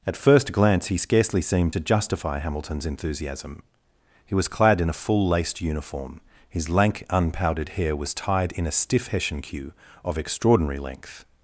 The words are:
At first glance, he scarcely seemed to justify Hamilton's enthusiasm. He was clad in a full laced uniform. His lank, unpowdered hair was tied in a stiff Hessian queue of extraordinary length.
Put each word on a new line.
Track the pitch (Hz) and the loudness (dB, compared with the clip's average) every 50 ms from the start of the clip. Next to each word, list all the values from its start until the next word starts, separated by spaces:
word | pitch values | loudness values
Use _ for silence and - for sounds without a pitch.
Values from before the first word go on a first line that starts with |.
| _ | _
At | 98 - | -6 -8
first | - - 139 143 139 - - | 2 6 8 8 8 6 2
glance, | - 101 104 107 98 87 - | 2 4 4 6 4 2 2
he | - 98 | 0 -4
scarcely | 85 - _ 117 110 107 - - 95 | -4 0 _ 4 4 4 4 0 -2
seemed | 82 - 98 90 87 85 | 0 2 2 2 2 2
to | - 90 | 0 -2
justify | 78 - 113 107 104 - 98 - - 78 71 71 | 0 2 0 0 2 -2 -4 -4 -4 -6 -6 -4
Hamilton's | 76 80 73 76 76 - 76 76 - | -6 -6 -6 -6 -6 -6 -8 -6 -4
enthusiasm. | 82 71 65 - 80 73 71 78 69 67 69 - 71 69 - _ _ _ _ _ _ _ _ _ _ _ _ _ | -6 -6 -4 -6 -6 -6 -6 -6 -8 -8 -10 -10 -14 -14 -16 _ _ _ _ _ _ _ _ _ _ _ _ _
He | _ 101 | _ 0
was | 95 90 - | 0 0 -2
clad | - - 110 110 107 87 | 2 4 6 6 6 6
in | 85 82 | 2 0
a | 80 - | -2 -2
full | - - 107 104 98 | -2 0 2 2 4
laced | 90 87 87 85 - - - | 2 2 0 0 -2 -6 -4
uniform. | 87 80 76 76 73 - - 69 67 65 - 80 _ _ _ _ _ _ | -4 -4 -4 -4 -6 -8 -10 -10 -10 -10 -14 -18 _ _ _ _ _ _
His | - 85 73 78 | -8 -6 -4 0
lank, | 85 95 101 107 104 - - - | 2 2 2 2 0 -4 -6 0
unpowdered | 90 92 87 82 - - 92 82 80 80 76 - | 0 2 2 0 0 0 -2 -2 0 -2 -6 -6
hair | - - 87 78 76 | -4 -4 -2 -2 -2
was | 73 73 73 - | -4 -6 -8 -8
tied | - - - 98 95 92 87 | -8 -4 -2 0 0 0 -2
in | - - 85 | -4 -4 -4
a | 80 | -2
stiff | - - - _ 127 123 - - | -2 -4 -2 _ 0 -2 0 -2
Hessian | - 90 - - - 73 | -4 -4 -4 -4 -6 -8
queue | 71 - - 71 67 69 - _ - - - - | -10 -10 -10 -10 -10 -12 -14 _ -20 -20 -20 -8
of | - 90 80 78 | -6 -4 -4 -4
extraordinary | 76 - - - - 113 120 98 80 71 69 69 | -4 -6 -8 0 4 6 6 6 4 0 -2 -6
length. | 69 67 65 - - - - - - _ _ _ | -8 -10 -12 -14 -18 -20 -20 -20 -20 _ _ _